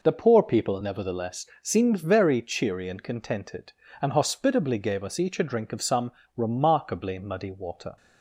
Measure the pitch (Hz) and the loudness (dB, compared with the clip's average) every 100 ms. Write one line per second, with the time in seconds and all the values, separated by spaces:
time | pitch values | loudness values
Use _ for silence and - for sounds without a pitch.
0 | 160 151 226 226 220 113 104 98 98 98 | 2 4 6 6 6 0 2 -4 -4 -4
1 | 95 90 90 - - - - 214 240 202 | -4 -4 -6 -10 -16 -14 0 2 4 2
2 | 156 220 175 123 - - 120 92 92 95 | 4 4 6 2 -2 -2 -2 -2 -6 -8
3 | - 120 - 110 95 87 - _ _ - | -8 -10 -6 -8 -6 -14 -14 _ _ -4
4 | 139 147 - - 269 254 135 113 104 98 | 0 2 0 0 0 2 0 -2 0 -2
5 | 95 - 180 - 156 117 110 110 - 123 | -4 -4 -4 -2 -4 -4 -6 -8 -2 -2
6 | 123 _ _ - 117 120 151 156 - 95 | -2 _ _ -4 -2 2 2 2 0 -6
7 | 95 92 101 95 98 95 90 - 92 - | -6 -8 -8 -8 -8 -10 -10 -10 -14 -16
8 | _ _ | _ _